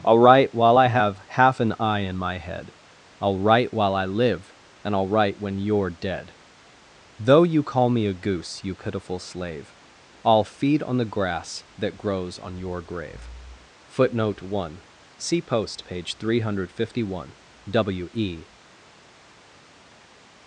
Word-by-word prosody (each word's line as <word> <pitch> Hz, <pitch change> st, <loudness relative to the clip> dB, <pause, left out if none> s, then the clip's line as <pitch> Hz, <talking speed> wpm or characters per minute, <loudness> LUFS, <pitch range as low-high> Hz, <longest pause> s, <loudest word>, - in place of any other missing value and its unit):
I'll 115 Hz, +1 st, +7 dB
write 125 Hz, +2 st, +9 dB
while 115 Hz, +2 st, +6 dB
I 130 Hz, -1 st, +8 dB
have 105 Hz, -5 st, +2 dB
half 130 Hz, 0 st, +4 dB
an 110 Hz, -3 st, +1 dB
eye 110 Hz, -2 st, 0 dB
in 95 Hz, -2 st, -5 dB
my 90 Hz, 0 st, -4 dB
head; 85 Hz, -, -12 dB, 0.5 s
I'll 100 Hz, -1 st, 0 dB
write 110 Hz, +6 st, +4 dB
while 100 Hz, -3 st, +1 dB
I 95 Hz, 0 st, 0 dB
live, 110 Hz, +6 st, -1 dB, 0.3 s
and 105 Hz, -, -3 dB
I'll 95 Hz, -1 st, 0 dB
write 105 Hz, -1 st, +2 dB
when 100 Hz, -1 st, -5 dB
you're 100 Hz, -2 st, 0 dB
dead. 85 Hz, -1 st, -8 dB, 0.9 s
Though 135 Hz, +9 st, +7 dB
you 160 Hz, -4 st, +3 dB
call 125 Hz, -3 st, +1 dB
me 115 Hz, -3 st, +1 dB
a 100 Hz, -, -1 dB
goose, 90 Hz, -2 st, -5 dB
you 95 Hz, -1 st, -7 dB
pitiful 90 Hz, +1 st, -8 dB
slave, 90 Hz, -2 st, -11 dB, 0.5 s
I'll 110 Hz, -2 st, +6 dB
feed 150 Hz, +2 st, 0 dB
on 125 Hz, -3 st, -3 dB
the 120 Hz, -, +1 dB
grass 100 Hz, -4 st, -5 dB
that -, -, -5 dB
grows 95 Hz, -3 st, -5 dB
on 90 Hz, -2 st, -13 dB
your 90 Hz, -1 st, -8 dB
grave. 60 Hz, -7 st, -12 dB, 0.6 s
Footnote 110 Hz, -7 st, 0 dB
one; 95 Hz, -4 st, -7 dB, 0.4 s
See 170 Hz, 0 st, -1 dB
post, 115 Hz, -, -4 dB
page 90 Hz, -2 st, -8 dB
three 115 Hz, +2 st, -1 dB
hundred 100 Hz, -5 st, -5 dB
fifty 115 Hz, 0 st, -4 dB
one. 90 Hz, -5 st, -10 dB, 0.4 s
W 100 Hz, -5 st, -1 dB
E 90 Hz, -9 st, -6 dB
105 Hz, 150 wpm, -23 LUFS, 95-115 Hz, 0.9 s, write